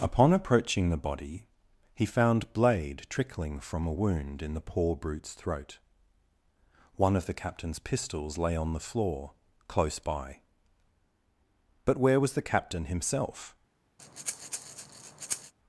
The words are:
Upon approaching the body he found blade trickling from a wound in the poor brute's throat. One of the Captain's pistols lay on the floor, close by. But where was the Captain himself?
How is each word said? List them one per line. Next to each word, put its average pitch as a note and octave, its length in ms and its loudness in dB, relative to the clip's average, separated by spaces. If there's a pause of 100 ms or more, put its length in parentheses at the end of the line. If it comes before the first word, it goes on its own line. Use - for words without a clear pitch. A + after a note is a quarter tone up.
Upon B2+ 320 6
approaching A#2 560 4
the E2 80 2
body D2 480 -6 (480)
he G#2+ 140 0
found A#2 460 2
blade G2+ 540 2
trickling D2+ 520 -4
from E2 260 -4
a D#2+ 80 -2
wound D2+ 500 -2
in D2+ 120 -6
the D#2 80 -4
poor E2+ 340 0
brute's D#2 380 -8
throat. - 460 -8 (1160)
One G2 220 4
of F2 80 0
the F#2 80 -4
Captain's - 460 -6
pistols D#2 580 -6
lay E2+ 180 2
on D#2+ 180 0
the D#2 60 -4
floor, E2 540 -4 (340)
close D#2+ 320 2
by. C#2 440 -6 (1400)
But C3+ 120 4
where C3 240 6
was C#3 120 2
the - 160 -4
Captain F2 360 0
himself? - 720 -4 (2000)